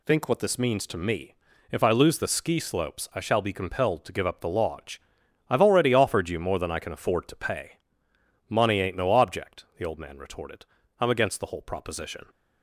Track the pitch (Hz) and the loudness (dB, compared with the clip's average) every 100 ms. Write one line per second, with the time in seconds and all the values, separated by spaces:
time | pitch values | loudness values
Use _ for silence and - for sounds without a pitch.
0 | - 156 - 120 101 - 123 104 - - | 2 0 2 -2 -2 -2 -2 -2 -4 -4
1 | 98 98 67 _ _ _ _ 120 117 113 | -4 -4 -6 _ _ _ _ 0 4 6
2 | 156 - 101 - - 165 - 92 76 - | 4 4 -2 -2 -2 -2 -2 -4 -4 -8
3 | - 95 - 113 101 98 92 - 120 82 | -10 -10 -2 0 0 -6 -6 -2 -2 -2
4 | - 95 90 - 87 98 98 69 - - | -6 -2 -2 -2 -4 0 -2 -4 -16 -18
5 | _ _ _ _ _ 131 208 190 143 127 | _ _ _ _ _ 4 6 6 6 6
6 | 135 107 85 85 87 95 87 82 - 80 | 6 2 0 -4 -2 -2 -2 -4 -6 -6
7 | - 87 - - - 82 69 _ _ _ | -2 -2 -4 -10 -8 -8 -10 _ _ _
8 | _ _ _ _ _ 107 113 104 95 87 | _ _ _ _ _ 2 4 4 0 -2
9 | 92 113 110 82 - - _ _ 85 78 | 2 4 4 -2 -12 -20 _ _ -8 -8
10 | 73 69 69 - 71 - - _ _ _ | -12 -16 -16 -14 -14 -16 -20 _ _ _
11 | 120 117 104 - - - - 82 - 82 | 0 2 0 -2 -8 -10 -8 -10 -8 -10
12 | 76 - - _ _ _ | -10 -12 -18 _ _ _